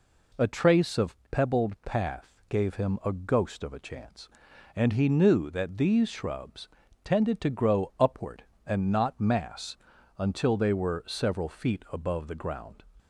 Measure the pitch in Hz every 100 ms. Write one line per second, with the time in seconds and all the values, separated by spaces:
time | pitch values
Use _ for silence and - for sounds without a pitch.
0 | _ _ _ - 120 - 170 170 170 -
1 | 95 - _ - 131 127 113 101 - 117
2 | 87 67 - _ _ 104 101 - 98 95
3 | 101 92 92 123 90 - 73 69 - -
4 | - - - - - - - - 120 110
5 | 139 143 202 127 73 85 92 98 160 226
6 | 220 - 80 67 65 - - - _ -
7 | - 196 220 220 151 120 113 104 95 -
8 | 131 - - 60 - _ - 101 95 107
9 | 123 - 107 117 62 - - - - -
10 | _ - 98 - 131 107 107 98 92 85
11 | - - 110 95 80 - 127 101 - 95
12 | 85 87 78 80 - 73 110 - - -